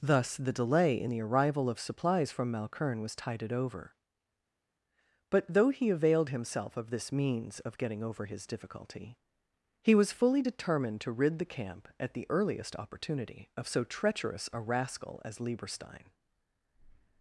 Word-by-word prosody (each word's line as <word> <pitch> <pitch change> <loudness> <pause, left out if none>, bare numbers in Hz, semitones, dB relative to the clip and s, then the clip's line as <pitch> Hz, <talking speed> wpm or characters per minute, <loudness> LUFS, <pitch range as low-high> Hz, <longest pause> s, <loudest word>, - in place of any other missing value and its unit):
Thus 140 -4 +4
the 130 -2 -2
delay 130 +1 +4
in 120 - -3
the 115 -2 -2
arrival 135 +4 +3
of 115 - -3
supplies 175 -5 +1
from 120 -2 -2
Malkern 110 +3 -3
was 110 +1 -6
tided 115 -2 -6
over. 125 +1 -4 1.3
But 195 0 +4
though 205 +9 +7
he 255 -6 +1
availed 160 -4 +4
himself 120 -1 -5
of 115 -1 -6
this 120 -3 -4
means 125 -6 -1
of 115 - -9
getting 110 -4 -4
over 110 -2 -5
his 105 0 -10
difficulty 110 +5 -11 0.6
he 220 - +8
was 205 -1 +6
fully 255 +3 +4
determined 155 - -1
to 125 - -4
rid 145 +7 +2
the 180 - -2
camp, 95 - -10
at - - -5
the - - -7
earliest - - 0
opportunity, - - -7
of - - -6
so 125 - +1
treacherous 210 - -1
a 115 - -6
rascal 125 +3 -3
as 110 0 -10
Lieberstein. 120 -2 -7
125 Hz, 155 wpm, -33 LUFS, 115-160 Hz, 1.3 s, he